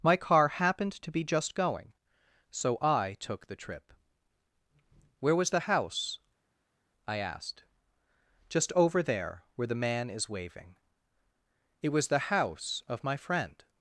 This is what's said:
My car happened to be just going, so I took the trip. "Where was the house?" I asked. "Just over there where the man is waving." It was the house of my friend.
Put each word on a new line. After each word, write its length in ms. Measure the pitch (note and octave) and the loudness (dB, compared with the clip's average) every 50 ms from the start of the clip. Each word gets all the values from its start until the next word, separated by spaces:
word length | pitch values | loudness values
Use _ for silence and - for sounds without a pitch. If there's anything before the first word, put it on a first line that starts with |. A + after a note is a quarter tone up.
| - | 6
My 140 | D#3+ F3 | 6 4
car 300 | F3+ - - F3 D#3 D3+ | 4 4 6 6 6 6
happened 460 | D3 - - F3+ F3+ F#3+ - G3+ G3+ - - | 6 4 2 2 2 2 0 -4 -4 -4 -8
to 100 | - E3 | -14 -4
be 140 | D#3 D#3+ E3 | -4 -4 -2
just 300 | - E3 D#3 D#3+ - - | 0 0 0 0 -2 -2
going, 360 | - F#3 E3 A#2 - - - - _ _ _ _ _ _ _ _ _ _ _ | -2 0 0 -2 -4 -8 -16 -20 _ _ _ _ _ _ _ _ _ _ _
so 280 | - - - C3 A#2+ - | -10 -2 0 0 0 2
I 340 | - D#3 D3+ B2 G2 G2 G2+ _ | 2 2 2 2 2 -2 -6 _
took 280 | - - G#2+ - - | -8 -8 -8 -8 -8
the 100 | _ G2 | _ -14
trip. 360 | - - - F2+ C#2+ _ _ - _ _ _ _ _ _ _ _ _ _ _ _ _ _ _ _ _ _ _ _ - _ _ _ _ | -14 -10 -12 -12 -12 _ _ -20 _ _ _ _ _ _ _ _ _ _ _ _ _ _ _ _ _ _ _ _ -20 _ _ _ _
"Where 160 | C3 C#3+ D#3+ | 2 2 2
was 140 | F3 F3+ - | 2 2 0
the 180 | - F3 - | 0 -2 0
house?" 520 | - G3+ D#3 G2+ - - - - - - - _ _ _ _ _ _ _ _ _ _ _ _ _ _ _ _ _ - | 2 0 0 0 -2 -6 -6 -6 -6 -10 -14 _ _ _ _ _ _ _ _ _ _ _ _ _ _ _ _ _ -6
I 100 | G#2+ G#2 | -6 -4
asked. 440 | G2+ F2+ D#2+ - - - - - _ _ _ _ _ _ _ _ _ _ _ _ _ _ _ _ _ _ | -4 -6 -8 -8 -12 -14 -16 -16 _ _ _ _ _ _ _ _ _ _ _ _ _ _ _ _ _ _
"Just 240 | - E3 - - | 0 0 0 2
over 320 | - F3+ E3+ E3 E3+ F3+ E3 | 4 4 4 6 4 0 0
there 420 | - A#2 G2 F2+ D#2+ E2 - _ _ _ | 0 -2 -2 -2 -6 -8 -12 _ _ _
where 120 | - A#2+ | -6 -4
the 80 | A#2 A#2 | -2 -2
man 340 | A#2+ A#2+ A#2+ A#2+ A#2+ A#2+ A#2+ | 0 0 0 0 -2 -4 -6
is 200 | F#2+ A2 - - | -6 -8 -6 -6
waving." 460 | G#2 F#2+ F2+ F2 - - - F2 F2+ _ _ _ _ _ _ _ _ _ _ _ _ _ _ _ _ _ _ _ _ _ - | -6 -8 -8 -10 -12 -16 -18 -18 -20 _ _ _ _ _ _ _ _ _ _ _ _ _ _ _ _ _ _ _ _ _ -4
It 60 | D3+ | 0
was 180 | C#3+ D3+ C#3+ | 0 0 2
the 260 | - D3 C#3 - - G#3 | 2 0 0 0 0 0
house 480 | G3 C#3+ - A#2+ - - - - - _ | 0 0 0 -4 -10 -10 -8 -10 -10 _
of 160 | - B2 A#2 - | -8 -8 -6 -4
my 140 | C3+ C#3 | -4 -6
friend. 480 | C#3+ - - F3+ F3 A2+ D#2+ - - _ _ _ _ | -6 -4 -2 -2 -2 -2 -4 -10 -20 _ _ _ _